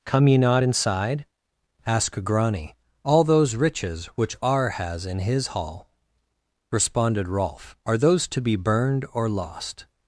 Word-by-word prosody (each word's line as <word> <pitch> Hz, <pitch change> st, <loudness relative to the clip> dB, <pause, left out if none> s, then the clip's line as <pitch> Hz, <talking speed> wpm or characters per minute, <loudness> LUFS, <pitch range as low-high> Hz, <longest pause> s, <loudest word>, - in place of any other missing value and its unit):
"Come 135 Hz, +1 st, +4 dB
ye 135 Hz, -1 st, +7 dB
not 130 Hz, 0 st, +4 dB
inside?" 125 Hz, +2 st, 0 dB, 0.6 s
ask 115 Hz, -2 st, -1 dB
Grani. 105 Hz, -6 st, -1 dB, 0.3 s
"All 155 Hz, +4 st, +5 dB
those 155 Hz, -6 st, +4 dB
riches 100 Hz, -, -2 dB
which 110 Hz, -2 st, -2 dB
Ar 130 Hz, -1 st, +1 dB
has 85 Hz, 0 st, -7 dB
in 95 Hz, 0 st, -6 dB
his 125 Hz, +7 st, -1 dB
hall," 80 Hz, -6 st, -8 dB, 0.8 s
responded 115 Hz, -5 st, +1 dB
Rolf, 95 Hz, -2 st, -5 dB
"are 115 Hz, +1 st, +1 dB
those 160 Hz, +6 st, +4 dB
to 135 Hz, -, -3 dB
be 115 Hz, -3 st, 0 dB
burned 120 Hz, +7 st, 0 dB
or 115 Hz, -1 st, -1 dB
lost?" 90 Hz, -5 st, -7 dB
115 Hz, 145 wpm, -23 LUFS, 95-135 Hz, 0.8 s, ye